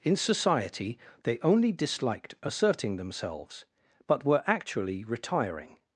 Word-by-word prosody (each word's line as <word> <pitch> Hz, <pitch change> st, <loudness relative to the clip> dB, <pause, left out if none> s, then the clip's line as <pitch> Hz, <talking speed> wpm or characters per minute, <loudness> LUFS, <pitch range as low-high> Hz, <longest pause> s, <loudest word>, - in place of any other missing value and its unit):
In 165 Hz, +4 st, +4 dB
society 120 Hz, -, +1 dB, 0.3 s
they 115 Hz, 0 st, 0 dB
only 225 Hz, +8 st, +5 dB
disliked 150 Hz, -7 st, -3 dB
asserting 140 Hz, -, +1 dB
themselves, 95 Hz, 0 st, -8 dB, 0.4 s
but -, -, +2 dB
were 145 Hz, +1 st, +4 dB
actually 100 Hz, -, -1 dB
retiring. 120 Hz, +2 st, -3 dB
145 Hz, 110 wpm, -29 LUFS, -, 0.4 s, only